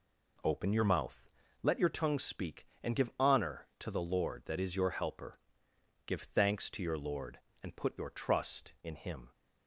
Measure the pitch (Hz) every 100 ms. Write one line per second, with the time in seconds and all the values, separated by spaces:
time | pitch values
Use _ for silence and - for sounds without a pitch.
0 | _ _ _ - 80 76 95 107 107 85
1 | 65 - - _ _ _ 135 165 175 -
2 | 156 147 - - 87 - - _ 117 120
3 | 123 - 135 135 82 67 - _ - 98
4 | 87 92 82 64 - 80 95 90 92 -
5 | 82 - - - _ _ _ _ _ _
6 | - 90 - - 101 101 - - 85 78
7 | 71 71 65 - _ _ - - 139 -
8 | 76 - - 90 - - - - 82 78
9 | 92 73 62 _ _ _